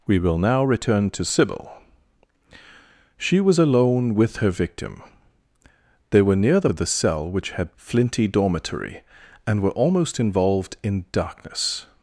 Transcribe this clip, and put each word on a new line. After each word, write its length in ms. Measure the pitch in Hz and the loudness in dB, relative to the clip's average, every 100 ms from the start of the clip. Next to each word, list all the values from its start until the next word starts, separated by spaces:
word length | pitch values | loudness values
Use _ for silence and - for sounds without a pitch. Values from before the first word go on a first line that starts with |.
| - | 0
We 120 | 95 | 2
will 180 | 87 82 | 2 2
now 260 | 98 127 | 0 0
return 460 | 135 117 - 104 101 | 0 0 0 0 0
to 120 | - | -4
Sybil. 480 | 87 - 135 - - - _ _ _ _ _ _ _ - - - _ _ _ _ | -2 0 0 -2 -14 -20 _ _ _ _ _ _ _ -20 -20 -20 _ _ _ _
She 220 | - 185 | 0 2
was 200 | 196 170 | 4 4
alone 560 | 156 123 123 123 123 | 4 4 4 2 0
with 220 | 104 113 - | 2 2 2
her 120 | 104 | -2
victim. 540 | 87 87 - - - - _ _ _ _ _ _ _ _ _ _ | 0 -4 -4 -14 -14 -20 _ _ _ _ _ _ _ _ _ _
They 120 | 104 | 4
were 140 | 98 | 4
near 240 | 98 107 190 | 4 4 2
the 120 | 151 | 2
of 80 | 90 | -2
the 80 | |
cell 440 | - - 107 78 82 | -4 -2 -2 -2 -4
which 220 | 92 - | -6 -6
had 180 | - 85 _ | -8 -8 _
flinty 500 | - 120 123 - 107 | -4 0 0 0 0
dormitory, 760 | 101 98 82 - 62 50 - _ - - - - | 2 0 -2 -6 -10 -10 -14 _ -20 -20 -12 -4
and 140 | 107 | 0
were 100 | 98 | -2
almost 480 | - 143 185 170 - | 0 0 0 -2 -2
involved 580 | 110 95 95 98 92 - | -2 0 2 0 -4 -8
in 220 | 107 98 90 | -6 -6 -4
darkness. 760 | 101 82 - 82 - - - - _ | -6 -6 -12 -14 -8 -8 -8 -14 _